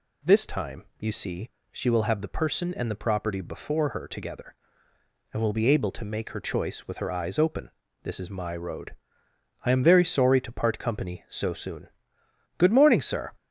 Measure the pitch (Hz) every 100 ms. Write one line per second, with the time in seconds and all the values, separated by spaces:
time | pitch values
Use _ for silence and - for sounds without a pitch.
0 | _ _ 151 202 - - 73 69 - _
1 | 107 - 98 87 110 _ _ - 127 117
2 | 107 107 98 - 156 - 175 - 120 104
3 | 117 107 110 95 90 - - 156 151 -
4 | 73 - 87 76 - _ _ _ _ _
5 | _ _ _ 110 110 107 113 147 107 -
6 | 104 107 - 107 - 117 87 - - 92
7 | 95 90 87 101 156 - 64 _ _ _
8 | - 92 90 92 87 85 85 78 - -
9 | _ _ _ _ _ _ 123 131 135 180
10 | 175 - 127 131 - - 117 - - 107
11 | 92 90 _ - 95 85 95 80 87 _
12 | _ _ _ _ _ _ 185 233 302 196
13 | - 85 60 - _